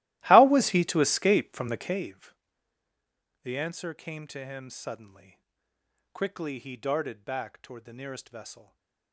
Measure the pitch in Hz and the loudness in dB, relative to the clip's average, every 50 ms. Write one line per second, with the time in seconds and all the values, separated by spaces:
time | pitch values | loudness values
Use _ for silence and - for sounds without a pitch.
0 | _ _ _ _ - - 180 220 269 269 285 277 - - - 175 170 - - 170 | _ _ _ _ 4 10 10 10 10 10 6 4 2 4 2 2 0 2 2 2
1 | 147 - - - - 185 214 160 - _ - - 127 117 117 - - - 180 202 | 2 2 0 0 2 2 2 2 0 _ -10 -10 -6 -6 -6 -8 -6 -8 -6 -6
2 | 160 98 95 _ - - _ _ _ _ _ _ _ _ _ _ _ _ _ _ | -6 -10 -14 _ -20 -20 _ _ _ _ _ _ _ _ _ _ _ _ _ _
3 | _ _ _ _ _ _ _ _ _ 127 123 139 156 170 170 - - 170 156 - | _ _ _ _ _ _ _ _ _ -8 -6 -6 -6 -6 -8 -10 -10 -10 -12 -10
4 | - 170 156 156 151 147 - 139 131 135 135 135 131 131 - - - 139 117 107 | -14 -14 -14 -14 -14 -14 -14 -14 -12 -12 -12 -14 -14 -14 -16 -12 -10 -10 -10 -12
5 | 110 101 95 98 98 95 _ _ _ _ _ _ _ _ _ _ _ _ _ _ | -14 -20 -20 -20 -20 -20 _ _ _ _ _ _ _ _ _ _ _ _ _ _
6 | _ _ _ - 196 190 _ - 165 151 139 120 117 139 127 117 - 139 139 160 | _ _ _ -6 -6 -6 _ -8 -8 -8 -8 -10 -12 -14 -14 -8 -4 -2 -2 -2
7 | 151 135 113 107 101 - 131 131 117 104 - - - - 131 117 110 117 117 123 | -4 -6 -10 -12 _ -8 -8 -8 -8 -10 -16 -20 -20 -18 -18 -18 _ -18 -18 -14
8 | 135 139 131 123 - - - 113 104 - - 117 110 98 _ _ _ _ _ _ | -14 -12 -14 -14 -16 -18 -20 -18 -18 -18 -20 -20 -20 _ _ _ _ _ _ _
9 | _ _ | _ _